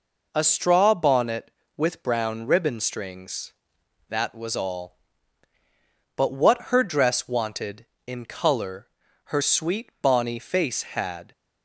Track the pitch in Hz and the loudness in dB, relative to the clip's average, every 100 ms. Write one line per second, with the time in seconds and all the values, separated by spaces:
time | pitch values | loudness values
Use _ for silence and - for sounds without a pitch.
0 | _ _ _ 151 160 - 175 180 208 202 | _ _ _ -2 0 0 4 6 6 4
1 | 151 131 120 113 - _ _ - 165 - | 4 2 0 -4 -8 _ _ -2 -2 0
2 | - 117 113 113 113 175 165 113 - - | -2 0 0 -4 2 2 2 -2 -6 -4
3 | 95 92 92 - - _ _ _ _ _ | -8 -10 -12 -12 -12 _ _ _ _ _
4 | _ 110 117 113 113 110 95 90 90 _ | _ -4 -4 -6 -6 -4 -4 -6 -10 _
5 | _ _ _ _ _ _ _ _ _ _ | _ _ _ _ _ _ _ _ _ _
6 | _ - 135 135 165 247 - 247 202 147 | _ -2 -2 4 4 4 2 0 2 2
7 | 127 - - 120 110 104 104 107 - _ | 2 0 -4 -2 -2 -6 -8 -8 -18 _
8 | - 123 113 - 165 127 95 95 _ _ | -10 -10 -10 0 2 2 -2 -8 _ _
9 | _ _ - 147 - - 160 208 - _ | _ _ -4 -2 0 0 -2 -4 -6 _
10 | 139 127 120 117 - 185 147 - - - | 2 2 0 -6 -2 -2 0 -4 -6 -4
11 | 95 87 92 _ _ _ | -4 -8 -14 _ _ _